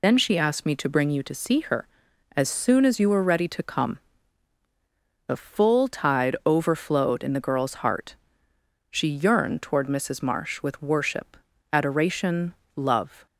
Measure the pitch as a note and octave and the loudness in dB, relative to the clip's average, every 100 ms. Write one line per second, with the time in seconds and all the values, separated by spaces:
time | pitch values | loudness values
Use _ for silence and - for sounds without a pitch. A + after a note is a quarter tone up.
0 | G3 B3+ - F3 D3+ - D#3 C#3+ C#3 D3 | 4 4 2 2 0 -2 -4 -2 0 0
1 | D3 C#3+ - C#3 - C4+ - A#2 - _ | 2 -2 -4 -10 0 0 0 -4 -4 _
2 | _ _ _ - C#3 - - C4 C4+ A3 | _ _ _ -2 -2 0 2 4 4 4
3 | G3+ G3+ F#3 E3+ F3 - - - B2+ - | 2 4 2 2 0 -4 -6 -2 -2 -4
4 | _ _ _ _ _ _ _ _ _ _ | _ _ _ _ _ _ _ _ _ _
5 | _ _ - B2+ - - G#3+ A#3+ C4 - | _ _ -8 -8 -8 2 4 4 0 0
6 | D3 C3+ B2+ - - D#3+ E3 D#3+ - C#3+ | 0 2 0 0 2 2 2 -2 0 0
7 | B2+ B2 C#3 C3+ C3 C3 C3+ - B2 F#2+ | 0 -2 -2 -4 -2 -2 -2 -2 -2 -2
8 | - - _ _ _ _ _ _ _ - | -8 -20 _ _ _ _ _ _ _ -4
9 | D#3 C#3+ F3+ A3+ - - - C#3+ C#3 C#3 | -4 0 2 2 0 -6 -2 -2 0 -4
10 | - C3+ C3 - - - C#3+ - C#3+ D3+ | -4 -6 -2 -4 -6 -8 -8 -8 -2 -2
11 | C#3 - - - _ _ _ D3+ C#3+ C#3+ | -2 -6 -10 -20 _ _ _ 0 0 0
12 | E3+ - F#3 E3+ F3 - _ - C3+ A#2 | 0 0 -2 -2 -4 -8 _ -4 0 0
13 | F#2 - _ | 0 -12 _